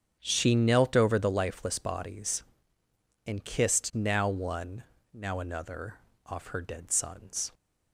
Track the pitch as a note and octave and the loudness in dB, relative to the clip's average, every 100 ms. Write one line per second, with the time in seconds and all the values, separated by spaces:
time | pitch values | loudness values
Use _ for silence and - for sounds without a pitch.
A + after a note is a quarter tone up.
0 | _ _ - - B2 A#2 A2+ A#2+ B2+ B2+ | _ _ -2 2 4 6 6 6 6 6
1 | A2 A2 G2+ F#2+ F#2+ - F#2 - G2+ F2 | 6 4 2 0 -2 -4 -6 -4 -4 -6
2 | F2+ G2 G2+ - - _ _ _ _ _ | -8 -8 -6 -6 -8 _ _ _ _ _
3 | _ _ - G#2 - - A2+ - - A2+ | _ _ -6 -6 -4 2 4 2 0 -2
4 | G#2 G#2 G2+ F#2+ F2+ F2 F2+ G2+ - _ | 0 2 2 0 -4 -4 -6 -12 -14 _
5 | _ A#2+ G2 F#2 F2 E2 E2 E2 E2+ - | _ -10 -6 -4 -4 -6 -8 -10 -12 -14
6 | _ _ - F2+ - F#2 F2 E2+ E2+ - | _ _ -12 -10 -8 -8 -8 -12 -2 -2
7 | E2 F#2 F#2 - - _ _ _ _ | -2 -12 -10 -8 -8 _ _ _ _